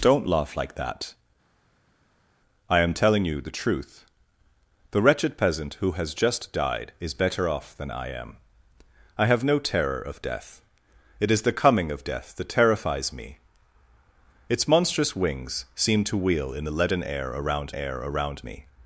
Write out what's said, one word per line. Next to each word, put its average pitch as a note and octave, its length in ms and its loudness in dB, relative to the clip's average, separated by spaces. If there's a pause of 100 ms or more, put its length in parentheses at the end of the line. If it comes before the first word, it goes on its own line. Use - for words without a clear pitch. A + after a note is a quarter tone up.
Don't C3 240 4
laugh D#2 320 0
like C2+ 200 -6
that. - 360 -8 (1600)
I F2 100 6
am E2+ 140 4
telling G#2+ 320 4
you D2+ 160 -2
the D2+ 100 -10
truth. - 540 -4 (880)
The G2+ 100 2
wretched C#3+ 340 4
peasant D#2+ 460 0
who F#2+ 100 2
has D#2+ 220 -4
just - 400 -2
died B1 440 -4
is E2 160 -8
better F#2 340 0
off D2 280 -4
than C#2+ 160 -10
I B1 160 -8
am. A#1+ 300 -12 (800)
I G#2+ 80 2
have A#2+ 180 4
no D3 160 4
terror C#2 400 0
of - 220 -10
death. - 400 -10 (580)
It G#2 100 0
is G#2+ 120 4
the A#2+ 100 2
coming G2+ 400 4
of C#2+ 140 -8
death B1+ 320 -6
that - 100 -6
terrifies G2+ 640 2
me. C2 280 -14 (1080)
Its - 180 0
monstrous D#3 480 2
wings C#2 520 -4 (100)
seem G#2+ 300 2
to A2 100 -2
wheel D#2+ 380 2
in D2 100 -6
the D2+ 80 -4
leaden E2+ 320 0
air C2+ 300 -6
around D2 420 -4
air C2 300 -6
around C#2+ 420 -4
me. - 220 -14 (200)